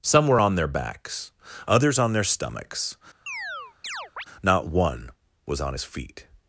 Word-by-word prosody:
Some 150 0 +7
were 125 -5 +6
on 100 -2 +4
their 80 -3 +1
backs, 70 - -6 0.4
others 145 -2 +6
on 115 -3 +3
their 105 -1 +2
stomachs; 95 - -2 1.5
not - - +4
one 75 -8 0 0.3
was 75 0 -4
on 70 -3 -4
his 65 - -5
feet. - - -13
90 Hz, 140 wpm, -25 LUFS, 75-120 Hz, 1.5 s, Some